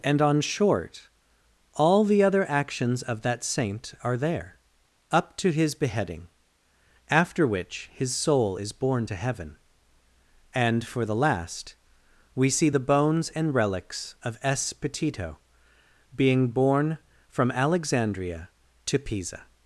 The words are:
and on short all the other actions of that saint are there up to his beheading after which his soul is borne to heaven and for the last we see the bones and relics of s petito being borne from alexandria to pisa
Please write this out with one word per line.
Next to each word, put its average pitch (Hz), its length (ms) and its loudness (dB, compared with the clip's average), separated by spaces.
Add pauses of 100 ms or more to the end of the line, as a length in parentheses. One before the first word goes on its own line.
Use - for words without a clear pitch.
and 147 180 2
on 147 200 4
short 143 640 0 (720)
all 185 280 4
the 202 200 4
other 196 260 2
actions 135 540 0
of 113 180 -6
that 120 220 -4
saint 107 500 -4 (100)
are 123 140 -2
there 123 400 -4 (540)
up - 260 0
to 190 140 0
his 151 240 0
beheading 87 520 -4 (840)
after 165 340 2
which 98 480 -4
his 127 220 -4
soul 117 420 2
is 104 160 -8
borne 131 340 -2
to 104 100 -8
heaven 90 400 -6 (1000)
and 117 320 2
for 120 180 -4
the 107 120 -2
last 113 580 -2 (640)
we 131 120 4
see 147 220 2
the 139 100 2
bones 147 520 2
and 160 240 -2
relics 101 680 -2
of 113 200 -6
s 135 280 -2
petito 117 680 -6 (760)
being 131 340 4
borne 139 500 2 (320)
from 127 200 2
alexandria 113 1000 -2 (360)
to 139 140 0
pisa - 480 -8 (180)